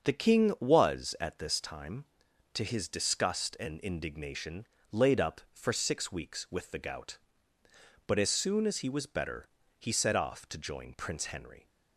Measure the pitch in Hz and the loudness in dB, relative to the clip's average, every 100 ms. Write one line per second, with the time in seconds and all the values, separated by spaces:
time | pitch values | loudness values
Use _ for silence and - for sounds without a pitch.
0 | - 135 226 226 220 - 123 156 87 65 | 0 2 6 8 6 2 6 8 8 2
1 | 64 - 78 - 76 - - 76 71 117 | -6 -6 -6 -6 -4 -4 -4 -12 -8 -10
2 | - _ _ _ _ - 107 117 87 - | -12 _ _ _ _ -6 -2 -2 -4 -2
3 | - - 95 87 - - 95 78 101 85 | -2 2 0 0 -6 -6 -8 -6 -4 -4
4 | 80 73 71 67 80 87 120 _ _ 104 | -4 -6 -8 -8 -8 -10 -14 _ _ 2
5 | 135 120 80 - - - - - - 151 | 4 4 0 -2 -20 -6 -4 -2 -2 -4
6 | - 90 73 - - 90 - 80 69 64 | -4 -6 -8 -12 -6 -6 -6 -10 -8 -10
7 | - - _ _ _ _ _ - - - | -12 -16 _ _ _ _ _ -20 -20 -20
8 | - 101 101 - 190 208 214 - 131 143 | 0 2 4 2 2 2 2 -2 -2 -4
9 | 135 - 69 60 - _ _ _ 117 - | -4 -4 -4 -6 -12 _ _ _ -2 2
10 | 120 101 71 - - - - 69 62 - | 4 4 2 -6 -12 -10 -8 -8 -10 -10
11 | - 80 - 71 62 55 _ _ _ | -6 -4 -6 -8 -12 -18 _ _ _